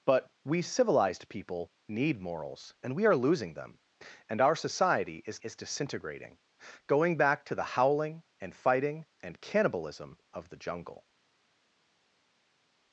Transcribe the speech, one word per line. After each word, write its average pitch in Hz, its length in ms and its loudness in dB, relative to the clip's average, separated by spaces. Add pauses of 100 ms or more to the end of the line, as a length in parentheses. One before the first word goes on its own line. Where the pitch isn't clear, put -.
But 131 300 2 (100)
we 170 200 0
civilized 135 640 2
people 87 420 -8 (160)
need 120 320 0
morals, 80 640 -10
and 127 140 -6
we 202 100 0
are 208 100 8
losing 123 380 2
them, 62 260 -12 (480)
and 113 140 -2
our 147 140 6
society 120 720 0
is 107 160 -10
is 110 100 -10
disintegrating, 82 880 -10 (480)
going 156 320 4
back 143 260 2
to - 100 -6
the 92 220 -4
howling 151 460 2 (180)
and 92 140 -10
fighting 143 500 0 (180)
and 87 180 -12
cannibalism 82 760 -2 (160)
of 90 160 -12
the - 80 -16
jungle. 85 480 -10 (1900)